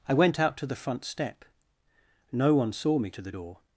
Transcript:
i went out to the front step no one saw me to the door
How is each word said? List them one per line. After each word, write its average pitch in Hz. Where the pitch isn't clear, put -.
i 139
went 170
out 156
to -
the 131
front -
step -
no 135
one 117
saw 156
me 104
to -
the 95
door 90